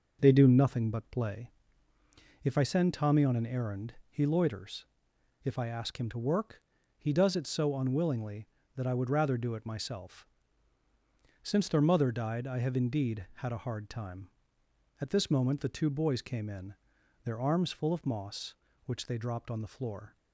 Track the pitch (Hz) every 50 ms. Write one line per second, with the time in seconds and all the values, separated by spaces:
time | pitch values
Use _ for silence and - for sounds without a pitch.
0 | _ _ _ _ - 139 135 139 139 131 123 127 139 127 - 120 117 110 107 113
1 | - _ - 127 117 107 98 110 123 - _ _ _ _ _ _ _ _ _ _
2 | _ _ _ - - - - _ - 139 - 151 139 - - 185 175 180 - -
3 | 147 147 147 151 143 135 123 117 113 117 123 123 120 107 101 98 107 117 - -
4 | - _ _ - 147 143 156 175 175 151 104 95 - - - - - _ _ _
5 | _ _ _ _ _ _ _ _ _ 135 - - 120 117 117 117 117 - - -
6 | 123 110 - 120 117 135 160 202 220 _ - - _ _ _ _ _ _ _ _
7 | _ 147 143 165 190 196 180 185 143 - - - 156 147 139 135 131 131 131 151
8 | 170 165 131 113 110 107 104 107 107 _ _ _ _ _ _ 127 127 127 127 123
9 | 127 123 143 151 156 139 131 120 120 120 113 110 - 113 110 110 - - 120 95
10 | 87 - - - - _ _ _ _ _ _ _ _ _ _ _ _ _ _ _
11 | _ _ _ _ _ _ _ _ _ - - 208 190 - - 151 147 160 185 165
12 | 143 127 113 120 113 110 113 120 123 135 127 123 120 135 127 131 127 120 123 151
13 | 139 117 110 104 90 - - - - 123 117 110 - 127 113 107 104 - - 117
14 | 107 92 90 95 95 - _ _ _ _ _ _ _ _ _ _ _ _ _ _
15 | 143 131 - 202 - - 151 135 127 127 143 143 - 127 - - 160 151 139 147
16 | 160 160 131 113 - - 127 113 104 104 101 95 92 98 98 _ _ _ _ _
17 | _ _ _ _ _ 120 113 113 127 139 160 180 180 - - - 151 156 175 160
18 | - 139 120 104 98 101 - - - - - _ _ _ _ _ _ - 120 -
19 | - - 123 117 110 120 117 117 - - 117 110 110 - - - 131 117 104 92
20 | 104 - _ _ _ _